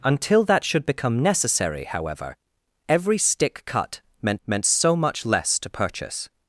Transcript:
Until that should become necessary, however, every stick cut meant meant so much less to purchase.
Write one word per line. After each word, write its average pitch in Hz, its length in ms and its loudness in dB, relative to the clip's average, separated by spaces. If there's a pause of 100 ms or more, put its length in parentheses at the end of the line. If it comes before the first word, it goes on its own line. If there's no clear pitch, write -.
Until 170 420 4
that 190 180 4
should 156 220 -2
become 123 360 0
necessary, 87 640 0
however, 76 520 -8 (540)
every 180 280 2
stick - 480 0
cut - 360 -4 (200)
meant 104 240 -2
meant 101 200 -2
so - 300 2
much 160 300 -2
less 107 340 0
to - 100 -10
purchase. - 600 -6 (200)